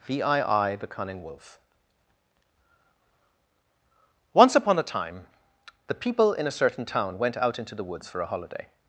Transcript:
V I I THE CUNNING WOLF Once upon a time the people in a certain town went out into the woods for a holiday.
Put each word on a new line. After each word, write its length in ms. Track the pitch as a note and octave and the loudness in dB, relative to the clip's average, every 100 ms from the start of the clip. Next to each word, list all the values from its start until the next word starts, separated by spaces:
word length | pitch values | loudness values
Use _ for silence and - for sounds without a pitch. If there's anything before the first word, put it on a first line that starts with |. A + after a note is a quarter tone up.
V 200 | - C#3 | -4 -2
I 480 | A2+ C#3+ A#2+ G#2 G2+ | 0 0 2 2 2
I 60 | G2+ | -2
THE 100 | - | -8
CUNNING 340 | - F#2+ F#2 | -8 -8 -8
WOLF 380 | D#2+ C#2+ - - _ _ _ _ _ _ _ _ _ _ _ _ _ _ _ _ _ _ _ _ _ _ _ _ _ _ _ | -12 -16 -20 -20 _ _ _ _ _ _ _ _ _ _ _ _ _ _ _ _ _ _ _ _ _ _ _ _ _ _ _
Once 220 | - B3+ | 6 8
upon 240 | C#4 G#3 F3 | 8 4 0
a 40 | |
time 440 | - G#2 E2+ F2+ F2+ _ _ _ - _ | 0 -6 -6 -10 -18 _ _ _ -20 _
the 80 | - | -10
people 400 | - B3 A#3+ G#3+ | -4 -2 4 4
in 140 | - D3 | 4 -4
a 40 | |
certain 340 | - B2+ - | 2 0 0
town 340 | A#2 B2+ G2 F#2 | -4 -2 -4 -2
went 180 | A#2+ A#2 | -2 0
out 220 | B2 A#2 | -2 -2
into 160 | A2+ | -10
the 80 | G#2+ | -8
woods 240 | F2+ E2+ - | -8 -10 -8
for 160 | F2+ | -6
a 40 | E2+ | -4
holiday. 440 | F#2+ E2 - - _ | -6 -8 -14 -14 _